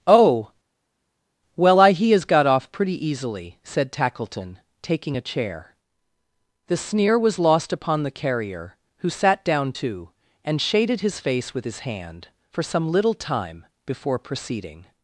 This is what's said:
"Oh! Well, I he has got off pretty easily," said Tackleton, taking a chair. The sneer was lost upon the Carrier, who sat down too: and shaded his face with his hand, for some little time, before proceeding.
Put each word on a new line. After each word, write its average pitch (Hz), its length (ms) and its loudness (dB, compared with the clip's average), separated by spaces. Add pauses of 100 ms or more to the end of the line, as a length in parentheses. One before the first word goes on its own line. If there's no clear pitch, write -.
"Oh! 175 420 6 (1080)
Well, 185 220 6
I 196 140 8
he 196 180 2
has 202 140 4
got 151 220 4
off 131 260 2
pretty 190 340 -4
easily," 117 560 -8
said 135 300 -4
Tackleton, 104 680 -4 (220)
taking 156 360 -4
a 127 60 -4
chair. 101 540 -8 (920)
The 175 100 0
sneer 214 400 0
was 226 200 0
lost 165 340 2
upon 156 320 -2
the 139 60 -4
Carrier, 101 640 -6 (220)
who 175 120 -4
sat 190 340 0
down 143 300 -2
too: 98 400 -8 (340)
and 151 160 -2
shaded 226 400 0
his 202 180 -4
face 127 360 -4
with 123 100 -6
his 117 140 -8
hand, 90 480 -10 (240)
for 170 120 -4
some 165 280 -2
little 208 240 0
time, 87 500 -8 (200)
before 131 340 -4
proceeding. 90 680 -10 (160)